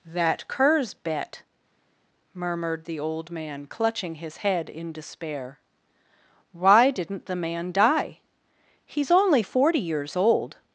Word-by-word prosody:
"That 165 0 -1
curs 275 -4 +2
bet," 160 -2 -6 0.9
murmured 170 -2 -4
the 165 -3 -6
old 160 +2 -5
man 150 -4 -8
clutching 225 -7 -2
his 160 0 -11
head 185 -6 -1
in 165 +1 -9
despair... 150 -4 -9 0.9
"Why 200 +9 +7
didn't 195 - -6
the 185 - -4
man 170 +1 -4
die? 205 - +3 0.7
He's 290 0 -3
only 350 - +6
forty 270 - +2
years 155 - -4
old. 220 +5 +2
170 Hz, 125 wpm, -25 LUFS, 160-225 Hz, 0.9 s, Why